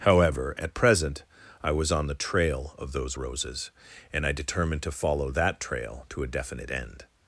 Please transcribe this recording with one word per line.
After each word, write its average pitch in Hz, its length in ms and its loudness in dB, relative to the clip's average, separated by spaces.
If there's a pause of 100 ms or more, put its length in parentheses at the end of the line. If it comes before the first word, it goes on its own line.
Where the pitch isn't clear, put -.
However 78 560 6
at 82 160 -6
present 85 520 4 (360)
I 76 100 0
was 78 200 2
on 76 160 2
the 71 160 -4
trail 73 560 0
of 67 120 -8
those 65 280 -4
roses, 64 540 -6 (420)
and 76 120 0
I 71 60 2
determined 76 520 -2
to 80 100 -4
follow 73 380 0
that 82 280 0
trail 58 520 -8
to 71 120 -6
a 65 40 -4
definite 62 440 -6
end. 62 340 -8 (240)